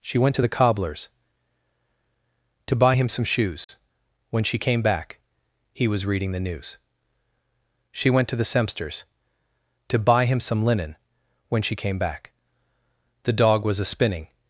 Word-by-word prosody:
She - - -4
went 135 +2 +3
to 130 - +1
the 120 - +1
cobbler's 105 - 0 1.6
To - - 0
buy 125 +1 +5
him 130 -1 +2
some 120 +1 +4
shoes; 105 - -1 0.5
When 115 -1 -1
she 120 - 0
came 120 -2 0
back 110 -4 -2 0.5
He 120 - -1
was 100 -2 -2
reading 95 -1 -2
the 90 - -5
news. 90 -5 -7 1.1
She 130 - +1
went 130 -1 +3
to 130 - -3
the 115 - -1
sempster's 115 -2 +1 0.8
To 120 - +1
buy 120 +3 +4
him 125 0 +1
some 115 -1 +1
linen; 90 -10 -1 0.5
When 115 -2 -1
she 110 +2 -1
came 100 -1 -4
back 90 -5 -6 0.9
The 120 - 0
dog 110 -2 +3
was 105 -2 0
a 100 - 0
spinning. 95 -8 +1
110 Hz, 155 wpm, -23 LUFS, 100-120 Hz, 1.6 s, buy